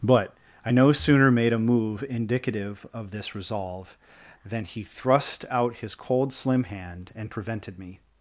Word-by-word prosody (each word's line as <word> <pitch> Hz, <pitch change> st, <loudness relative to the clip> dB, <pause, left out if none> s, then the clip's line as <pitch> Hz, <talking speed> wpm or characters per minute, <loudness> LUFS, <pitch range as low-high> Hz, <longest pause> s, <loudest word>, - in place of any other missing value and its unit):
But -, -, +4 dB, 0.3 s
I -, -, 0 dB
no 130 Hz, +4 st, +7 dB
sooner 140 Hz, -2 st, +6 dB
made 115 Hz, -1 st, +4 dB
a 115 Hz, -, +1 dB
move 110 Hz, +1 st, +1 dB
indicative 115 Hz, -4 st, -4 dB
of 110 Hz, -5 st, -11 dB
this 105 Hz, 0 st, -7 dB
resolve, 95 Hz, -1 st, -8 dB, 0.5 s
than 110 Hz, +2 st, -6 dB
he 110 Hz, -, -10 dB
thrust 130 Hz, -, 0 dB
out 120 Hz, -1 st, 0 dB
his 110 Hz, -4 st, -9 dB
cold 130 Hz, +1 st, -1 dB
slim 130 Hz, -1 st, +1 dB
hand 90 Hz, -3 st, -13 dB
and 110 Hz, -1 st, -10 dB
prevented 110 Hz, -4 st, -8 dB
me. 95 Hz, 0 st, -16 dB
115 Hz, 160 wpm, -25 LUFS, 100-125 Hz, 0.5 s, no